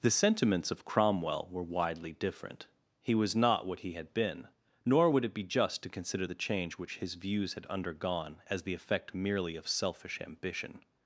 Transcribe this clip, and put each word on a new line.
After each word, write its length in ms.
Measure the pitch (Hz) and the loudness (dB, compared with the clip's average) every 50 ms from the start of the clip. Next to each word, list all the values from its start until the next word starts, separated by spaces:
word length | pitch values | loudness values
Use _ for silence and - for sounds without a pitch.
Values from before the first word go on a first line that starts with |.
The 80 | - 113 | 4 4
sentiments 600 | - - - 208 220 - 135 110 95 87 85 - | 4 6 4 4 4 6 4 4 4 4 2 -2
of 120 | 92 - - | -6 -6 -6
Cromwell 640 | - - 110 107 107 98 92 82 78 76 76 78 90 | 2 4 6 6 6 4 2 0 0 -2 -2 -4 -4
were 100 | 90 90 | -6 -6
widely 500 | 87 82 85 87 85 85 82 82 82 85 | -6 -2 0 0 0 0 -2 -4 -8 -12
different. 560 | 80 _ - 95 - - - - - _ - _ _ _ _ _ _ _ | -6 _ -4 -4 -4 -4 -12 -12 -12 _ -16 _ _ _ _ _ _ _
He 140 | _ - 117 | _ 2 2
was 220 | 110 107 95 92 | 4 4 2 2
not 320 | 113 120 120 110 - - | 4 4 4 4 2 0
what 140 | 92 90 - | -6 -6 -6
he 120 | - 90 85 | -6 -8 -6
had 220 | 85 80 - _ | -8 -10 -4 _
been; 320 | 113 110 98 80 85 - - _ _ _ _ _ _ _ | 0 0 0 -2 -6 -12 -18 _ _ _ _ _ _ _
nor 280 | 123 131 156 170 170 | 4 6 6 6 6
would 160 | 143 135 120 | 6 4 2
it 80 | 110 - | 2 -4
be 100 | 110 98 | -6 -6
just 400 | 87 - 131 110 - - - - | -2 2 2 2 2 0 -6 -8
to 60 | 92 | -8
consider 360 | - 92 85 - - 98 95 | -8 -8 -6 -4 -2 -2 -2
the 120 | 87 90 | -4 -4
change 420 | - - - 107 95 87 82 - | -6 -2 -2 0 -2 -2 -4 -6
which 200 | - 90 - - | -8 -10 -10 -6
his 180 | - - 87 87 | -8 -8 -8 -8
views 380 | 87 92 98 104 104 98 90 | -8 -6 -2 -2 -2 -2 -2
had 120 | - - - | -4 -10 -8
undergone 760 | - 98 98 87 87 80 78 - 92 90 85 78 78 76 - _ - | -6 -6 -4 -4 -6 -6 -4 -2 -2 -2 -2 -4 -6 -12 -16 _ -4
as 120 | 101 92 | -4 -4
the 120 | 85 95 90 | -2 -4 -6
effect 400 | 85 - - 107 92 - - - | -6 -2 -2 -2 -2 -2 -6 -6
merely 420 | 92 95 101 101 98 90 85 82 | -2 -2 0 0 0 -2 -2 -6
of 100 | 80 - | -6 -6
selfish 540 | - - - - 92 85 - - - - - | -4 -4 -2 -2 -2 -4 -6 -12 -12 -10 -10
ambition. 600 | - - 80 _ - 92 85 - - - - - _ _ _ _ _ | -10 -12 -10 _ -6 -6 -6 -6 -10 -10 -14 -16 _ _ _ _ _